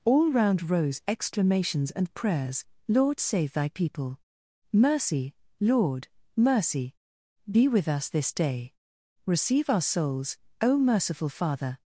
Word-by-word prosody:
All 295 +7 +5
round 200 - +2
rose 160 -6 0
exclamations 190 -8 0
and 180 -1 -3
prayers. 140 - -2 0.2
'Lord, 265 +6 +3
save 160 - 0
Thy 145 -1 -1
people!' 145 -6 -5 0.5
'Mercy, 205 - +2 0.2
Lord, 205 - +1 0.3
mercy!' 205 - +2 0.5
'Be 230 +6 +5
with 215 - +1
us 145 -2 -1
this 150 -4 -1
day!' 130 -6 -3 0.5
'Receive 250 - +1
our 185 - +2
souls, 135 -4 -1 0.2
O 255 +5 +4
merciful 195 - +1
Father! 135 -4 -4
175 Hz, 120 wpm, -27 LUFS, 140-225 Hz, 0.5 s, All